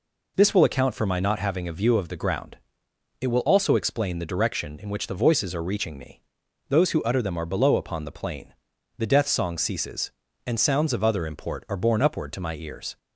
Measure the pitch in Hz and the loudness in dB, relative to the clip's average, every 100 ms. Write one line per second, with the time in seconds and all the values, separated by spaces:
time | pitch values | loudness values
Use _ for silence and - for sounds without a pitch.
0 | _ _ _ - 208 196 135 - 131 - | _ _ _ 4 6 6 4 4 0 0
1 | 101 90 98 104 101 90 87 82 110 110 | 0 2 0 0 -2 -2 -4 0 2 2
2 | 85 85 95 73 50 - _ _ _ _ | 0 -4 -2 -2 -6 -20 _ _ _ _
3 | _ _ 131 123 131 190 - 117 - - | _ _ 0 0 4 2 4 2 0 -4
4 | 98 85 85 92 113 - 78 76 104 104 | -2 -2 -2 0 0 -2 -8 -8 -6 -6
5 | - 92 131 156 95 85 85 87 85 71 | -4 2 2 2 -2 -4 -4 -4 -6 -8
6 | - - _ _ _ _ _ 139 185 160 | -14 -18 _ _ _ _ _ 2 2 0
7 | 117 131 104 85 85 95 139 113 - 82 | 0 0 0 -2 -2 2 4 2 0 -6
8 | 76 - 92 73 - _ _ _ _ - | -6 -6 -6 -6 -12 _ _ _ _ -6
9 | 110 135 143 - 90 85 - 90 - - | 2 2 2 -2 -2 -2 -4 -4 -6 -6
10 | - _ _ _ - 117 - 139 156 120 | -8 _ _ _ -6 0 0 2 0 2
11 | 110 104 80 76 - 71 - 98 117 110 | 2 2 -2 -4 -6 -6 -6 0 2 4
12 | 139 - 73 - 85 78 80 62 - - | 2 0 -8 -6 -6 -6 -8 -10 -12 -14
13 | _ | _